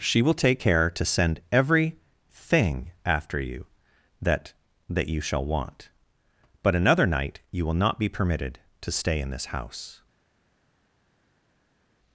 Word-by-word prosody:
She 115 - +4
will 160 - +5
take 130 -4 +3
care 80 -8 +4
to - - -3
send 85 -2 +2
every 160 +5 +4 0.3
thing 65 +3 0
after 75 -5 -1
you 65 -2 -7 0.6
that - - -1 0.4
that - - -2
you 80 -1 -2
shall 70 -3 -2
want 75 -1 -5 0.7
but 100 - +4
another 90 +4 +5
night 70 -5 -2
you 85 -2 -3
will 80 +2 -1
not 105 +4 +2
be 105 -1 0
permitted 80 -11 -3 0.2
to - - -7
stay 80 - 0
in 70 -2 -5
this 65 -1 -6
house. 65 -4 -9
80 Hz, 140 wpm, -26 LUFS, 70-100 Hz, 0.7 s, will